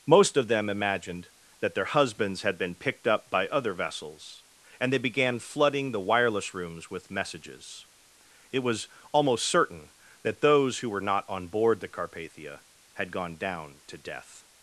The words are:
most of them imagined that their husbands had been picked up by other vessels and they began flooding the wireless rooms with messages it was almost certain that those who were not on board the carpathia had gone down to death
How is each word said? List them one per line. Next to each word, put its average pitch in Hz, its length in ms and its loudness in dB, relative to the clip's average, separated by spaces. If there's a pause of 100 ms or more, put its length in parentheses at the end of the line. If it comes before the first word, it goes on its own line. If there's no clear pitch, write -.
most 180 300 8
of 123 100 2
them 107 220 2
imagined 98 600 -4 (300)
that - 160 -2
their 98 100 2
husbands 110 560 2
had 98 160 0
been 90 180 -4
picked - 320 -4
up 107 220 2
by 95 180 0
other 120 260 -2
vessels 80 680 -8 (360)
and 127 140 0
they 135 40 2
began 123 420 0
flooding 139 520 0
the 110 80 -4
wireless 107 540 0
rooms 85 360 -10
with 92 220 -12
messages 78 760 -10 (640)
it 127 80 0
was 123 280 0 (260)
almost 143 340 2
certain 85 440 0 (320)
that 110 180 -2
those 143 380 4
who 123 100 -6
were 98 120 -2
not 98 280 0
on 92 180 -6
board 107 340 2
the 92 80 -10
carpathia 80 720 -10 (320)
had 92 180 -8
gone 87 260 -6
down 80 500 -8
to 87 100 -16
death 71 480 -16 (180)